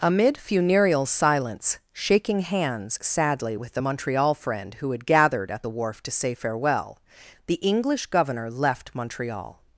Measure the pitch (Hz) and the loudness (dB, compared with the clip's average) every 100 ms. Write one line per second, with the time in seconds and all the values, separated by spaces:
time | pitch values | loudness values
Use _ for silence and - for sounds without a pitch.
0 | 170 190 240 294 - 190 175 190 202 147 | 2 4 2 2 -2 2 4 4 4 2
1 | 135 - 151 147 123 101 - - _ - | 0 2 2 2 0 -4 -4 -4 _ -10
2 | - 208 - 202 170 190 151 117 101 - | 2 2 4 -2 0 -2 0 -2 -4 -4
3 | - - 151 143 117 107 117 - 135 135 | -2 0 2 0 -4 -6 -6 -4 -2 -4
4 | - 131 143 147 - 107 98 107 139 120 | -2 2 2 2 -4 -6 -8 -8 -6 -4
5 | 123 156 151 120 95 104 117 113 113 110 | 4 6 6 2 -4 -6 -6 -4 -6 -6
6 | - - 131 120 117 113 143 127 - - | -8 -4 -4 -4 -6 -2 0 -2 -4 -16
7 | _ - - _ - 170 196 214 262 285 | _ -20 -20 _ -6 -2 0 0 0 -4
8 | - 180 143 120 117 120 139 127 - 131 | 0 0 0 -4 -8 0 0 0 -8 -10
9 | 117 - 120 104 57 - _ | -8 -8 -8 -8 -10 -16 _